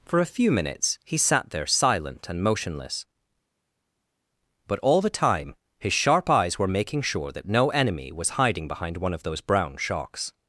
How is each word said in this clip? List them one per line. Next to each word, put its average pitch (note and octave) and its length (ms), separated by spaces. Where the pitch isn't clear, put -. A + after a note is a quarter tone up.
For E3+ 140
a F3 60
few A#3 260
minutes E2 540
he D#3+ 120
sat - 340
there D2+ 160
silent D#2 640
and F2 140
motionless, F2 600
but G2+ 120
all D#3+ 220
the G#3 80
time F#2+ 460
his G2+ 140
sharp E3 360
eyes G2+ 280
were G2+ 100
making G#2 360
sure C#2+ 280
that D2 160
no A#2+ 220
enemy F2 420
was E2 300
hiding F2 260
behind E2+ 300
one F2+ 160
of E2 100
those D#2+ 180
brown F2 360
shocks. - 560